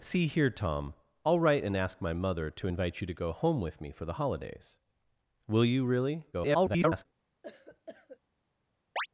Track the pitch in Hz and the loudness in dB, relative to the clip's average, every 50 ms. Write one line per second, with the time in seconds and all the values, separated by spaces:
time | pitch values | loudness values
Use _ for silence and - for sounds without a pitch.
0 | - - - 180 170 147 - 165 147 123 - - 107 85 73 71 71 69 - _ | -6 0 2 2 2 2 4 4 2 2 2 0 -2 0 0 -2 -4 -6 -10 _
1 | _ _ _ _ _ 151 175 170 165 156 147 143 78 101 98 95 92 92 - - | _ _ _ _ _ 2 4 4 4 4 4 4 2 0 0 0 0 -2 -4 -4
2 | 98 85 82 85 92 95 92 82 80 76 - - - 92 90 87 92 90 - - | -4 -2 -2 0 0 0 0 -2 -4 -4 -6 -4 -4 -4 -2 0 -2 -2 -2 -4
3 | 101 87 85 - 85 85 82 - - 165 165 131 90 78 - - 78 71 - - | -8 -8 -6 -4 -4 -4 -4 0 0 0 0 0 -2 -4 -6 -8 -12 -12 -10 -8
4 | 82 80 - - 147 131 95 73 - - - - - - - _ _ _ _ _ | -8 -8 -4 -4 -2 -2 -4 -4 -6 -12 -14 -14 -18 -20 -20 _ _ _ _ _
5 | _ _ _ _ _ _ _ _ _ - 107 113 120 120 123 135 131 123 127 123 | _ _ _ _ _ _ _ _ _ 0 2 4 4 4 4 2 2 2 2 2
6 | 127 139 151 165 156 _ - 90 85 143 147 165 190 185 - 175 170 - - - | 0 0 -2 -4 -8 _ -4 -2 0 2 4 4 4 2 2 2 2 2 2 0
7 | - _ _ _ _ _ _ _ - - - - _ - - _ _ - - - | -6 _ _ _ _ _ _ _ -18 -18 -18 -18 _ -20 -20 _ _ -20 -20 -20
8 | _ _ 262 _ _ _ _ _ _ _ _ _ _ _ _ _ _ _ _ - | _ _ -20 _ _ _ _ _ _ _ _ _ _ _ _ _ _ _ _ -8
9 | - - | -8 -6